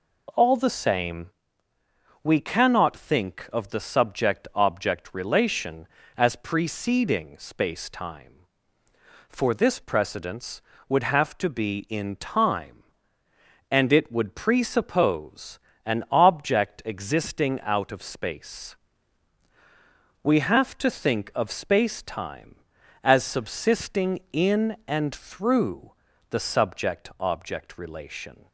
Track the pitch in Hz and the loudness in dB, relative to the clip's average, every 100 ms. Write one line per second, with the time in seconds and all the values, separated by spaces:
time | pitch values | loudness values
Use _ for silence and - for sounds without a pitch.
0 | _ _ - - 240 254 254 - - 95 | _ _ -8 2 4 4 0 0 0 0
1 | 87 85 85 _ _ _ _ _ _ _ | -2 -6 -12 _ _ _ _ _ _ _
2 | _ _ 151 160 - 208 254 240 165 - | _ _ 0 0 2 2 4 6 2 0
3 | - 143 95 - - 117 101 110 - 139 | -2 -2 -2 -10 -6 -6 -4 -8 -2 0
4 | 113 - 107 98 - 101 101 90 101 90 | 0 2 0 0 -6 2 2 2 -2 -2
5 | - 95 95 160 233 - 87 80 80 _ | -6 -8 0 2 2 -2 -8 -12 -18 _
6 | - - 120 - - 160 165 - - 247 | -20 2 2 2 -4 -2 -2 -4 -2 0
7 | 214 98 73 71 - - 95 - - - | 0 -2 -4 -18 -20 -6 -6 -6 -12 -10
8 | 90 76 64 65 _ _ _ _ _ _ | -10 -10 -20 _ _ _ _ _ _ _
9 | _ - _ - 131 110 247 - - 110 | _ -20 _ -2 0 4 2 2 0 0
10 | 101 101 87 110 - - _ - _ 135 | 0 -4 -8 -10 -12 -16 _ -20 _ 0
11 | 113 143 - - 180 117 107 101 - 107 | 2 0 0 -2 -4 -2 -2 -4 -6 -6
12 | 101 98 - 220 220 92 71 57 _ _ | -6 -8 -4 0 0 -2 -8 -20 _ _
13 | _ _ _ _ _ _ _ 135 131 147 | _ _ _ _ _ _ _ 2 6 4
14 | - 117 104 - - 247 233 247 - 185 | 4 -2 -2 -2 0 2 2 -2 0 2
15 | 120 82 76 - - - _ _ 110 113 | 2 2 -8 -18 -20 -20 _ _ -4 -4
16 | - 139 180 160 - 117 104 - 113 95 | 0 6 6 4 0 0 0 -4 -10 -8
17 | 98 156 - - 139 135 - 104 98 98 | -2 -2 -2 -2 -2 -2 -2 -2 -2 -10
18 | - - 95 73 - - - - _ _ | -12 -6 -6 -6 -14 -16 -18 -20 _ _
19 | _ _ _ _ _ _ _ _ _ _ | _ _ _ _ _ _ _ _ _ _
20 | _ _ 143 151 143 233 262 - 262 - | _ _ 2 2 4 2 2 -2 -4 0
21 | 151 110 - - 110 - - 202 233 - | 0 0 -4 -4 -4 -6 2 2 2 -4
22 | - - 82 67 52 - _ _ _ _ | -10 -10 -10 -12 -20 -20 _ _ _ _
23 | 127 135 - 135 107 - - 233 - 202 | 4 4 4 -6 -6 -2 0 0 -2 -2
24 | 185 185 _ 151 190 208 220 - - 151 | -2 -4 _ 0 2 2 0 -4 -6 -2
25 | 147 - - - 214 254 127 78 - _ | -2 -6 -18 -4 0 2 0 -4 -14 _
26 | _ _ _ 113 - - 104 - 101 87 | _ _ _ -6 0 2 0 0 -4 -4
27 | - - 92 82 - 87 - - 85 80 | -14 -6 -4 -4 -6 -10 -10 -12 -10 -10
28 | 78 - - - _ | -12 -14 -16 -18 _